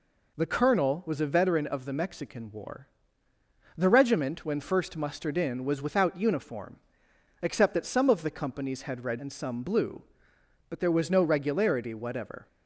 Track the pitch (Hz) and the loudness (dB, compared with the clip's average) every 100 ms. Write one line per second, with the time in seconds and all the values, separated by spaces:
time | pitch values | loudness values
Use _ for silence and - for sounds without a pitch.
0 | _ _ _ - 160 - 254 220 135 156 | _ _ _ -6 -4 2 4 4 2 0
1 | 170 143 147 170 185 165 147 139 127 139 | -4 -2 2 4 4 2 0 -4 -4 -4
2 | 175 - 135 123 113 107 - - 135 _ | -4 -6 -12 -10 -10 -10 -12 -14 -18 _
3 | _ _ _ _ _ _ _ - 185 240 | _ _ _ _ _ _ _ 0 6 6
4 | 247 196 139 165 156 147 - 190 - 160 | 6 2 0 -4 -4 -4 0 -2 0 -6
5 | 147 - 156 151 156 123 131 143 147 202 | -6 -4 -4 -2 -2 -2 -2 -2 -2 2
6 | 180 175 220 151 - 110 92 - _ _ | 0 2 0 0 -6 -12 -12 -16 _ _
7 | _ _ _ _ 170 - 190 175 - 247 | _ _ _ _ -6 2 2 2 -2 2
8 | 269 190 156 - 143 135 135 131 - 123 | 4 4 0 -4 -6 -4 -6 -6 -6 -6
9 | 123 120 139 - 139 120 131 214 120 - | -4 -4 -6 -8 -6 -6 0 0 0 -6
10 | - _ _ _ _ _ _ 165 175 165 | -18 _ _ _ _ _ _ -2 2 2
11 | 160 185 165 151 139 147 214 131 117 110 | 4 4 4 2 0 0 2 0 -4 -6
12 | 120 123 104 - - _ | -6 -6 -8 -12 -18 _